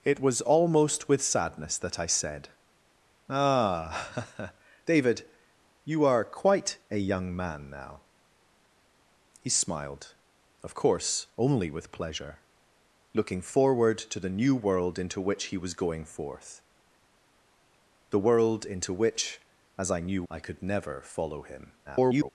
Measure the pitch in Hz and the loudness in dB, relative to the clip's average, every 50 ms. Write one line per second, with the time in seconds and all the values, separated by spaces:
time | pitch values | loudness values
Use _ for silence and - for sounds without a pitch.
0 | _ 143 143 - 131 135 123 - - 120 147 165 175 170 160 151 151 147 - - | _ 2 0 4 2 2 2 2 4 4 6 6 6 6 6 4 4 4 2 -4
1 | - - 143 135 - - - 107 85 82 - - 76 - - - - 87 - - | 2 2 2 2 4 0 0 0 0 -2 -4 -8 -6 -6 -6 -4 -4 -6 -4 -4
2 | 85 85 - - - 78 76 71 - - _ _ _ _ _ _ _ _ _ _ | -2 0 0 0 0 -4 -8 -10 -14 -18 _ _ _ _ _ _ _ _ _ _
3 | _ _ _ _ _ - 135 139 139 139 135 127 113 101 90 82 80 82 82 - | _ _ _ _ _ -4 0 2 4 4 4 4 4 2 0 -2 -4 -6 -8 -8
4 | - - - 127 113 - - - 104 92 _ _ _ - - _ _ - 170 151 | -8 -8 -8 -10 -10 -10 -12 -12 -12 -12 _ _ _ -20 -20 _ _ 4 4 4
5 | 127 123 110 - - - _ _ _ _ _ _ _ _ _ _ _ 147 156 156 | 6 4 2 2 -4 -18 _ _ _ _ _ _ _ _ _ _ _ -4 0 2
6 | 151 139 127 117 104 - - - - 190 202 190 - - - - _ _ 107 104 | 4 4 4 4 2 -2 -8 0 4 4 4 4 2 -4 -8 -8 _ _ -2 -2
7 | 101 95 98 92 92 90 87 90 90 85 78 73 71 69 69 69 67 69 71 71 | 0 0 0 0 -2 -4 -4 -4 -4 -6 -6 -8 -12 -14 -14 -14 -14 -14 -16 -20
8 | _ _ _ _ _ _ _ _ _ _ _ _ _ _ _ _ _ _ _ _ | _ _ _ _ _ _ _ _ _ _ _ _ _ _ _ _ _ _ _ _
9 | _ _ _ _ _ _ _ - _ 127 - - - - 85 76 73 69 71 71 | _ _ _ _ _ _ _ -12 _ -2 0 0 0 0 -2 -4 -4 -8 -10 -12
10 | - - - _ _ _ _ _ _ _ _ _ - - - - - 131 95 85 | -16 -20 -20 _ _ _ _ _ _ _ _ _ -16 -12 -8 2 2 2 2 2
11 | - - - - - _ _ - 117 139 143 117 90 80 71 80 - - - - | 0 -4 -4 -4 -6 _ _ 0 2 2 2 2 0 -2 -4 -8 -10 -10 -10 -8
12 | 87 80 80 - 73 69 - - _ _ _ _ _ _ _ _ _ _ _ _ | -8 -8 -6 -8 -10 -10 -16 -18 _ _ _ _ _ _ _ _ _ _ _ _
13 | _ _ - 110 107 - 95 92 - - - 139 135 135 131 120 117 113 110 107 | _ _ -2 -2 -2 0 -4 -6 -6 0 2 4 4 4 4 4 4 4 2 0
14 | - - - 104 87 92 92 101 120 139 135 127 104 101 95 92 90 90 85 95 | -6 -10 -8 -6 -4 -4 -2 2 2 2 2 4 2 2 2 2 0 -2 -2 -4
15 | 90 90 - 101 92 98 101 - - - 101 95 87 92 82 - 92 85 80 80 | -6 -4 -4 -2 -2 -2 -2 -2 -4 -6 -6 -6 -6 -6 -4 -2 -2 -2 -2 -4
16 | 78 - - - 78 71 65 - - - - - _ _ _ _ _ _ _ _ | -8 -12 -10 -10 -8 -8 -10 -12 -16 -20 -20 -20 _ _ _ _ _ _ _ _
17 | _ _ _ _ _ _ _ _ _ _ _ _ _ _ _ _ _ _ _ _ | _ _ _ _ _ _ _ _ _ _ _ _ _ _ _ _ _ _ _ _
18 | _ _ - 101 95 117 117 117 113 113 113 107 - - 101 90 85 - 92 90 | _ _ 0 2 4 4 4 6 4 2 2 -2 -6 -8 -8 -8 -6 -6 -2 0
19 | 113 113 - - - - - - _ _ _ _ _ _ _ - 95 87 95 85 | 0 0 0 -2 -6 -6 -8 -14 _ _ _ _ _ _ _ -6 -2 -2 -2 -2
20 | 85 92 98 95 87 - 85 78 - - 78 - 92 92 101 101 - - 69 67 | -2 -2 -2 -4 -4 -6 -10 -12 -10 -12 -12 -8 -6 -4 -4 -4 -4 -6 -10 -10
21 | - - - - 82 76 76 73 71 - 67 65 - - _ _ _ 73 71 127 | -12 -10 -6 -6 -6 -6 -6 -10 -12 -14 -16 -18 -18 -20 _ _ _ -4 0 2
22 | 127 127 123 143 147 - | 4 4 4 2 2 0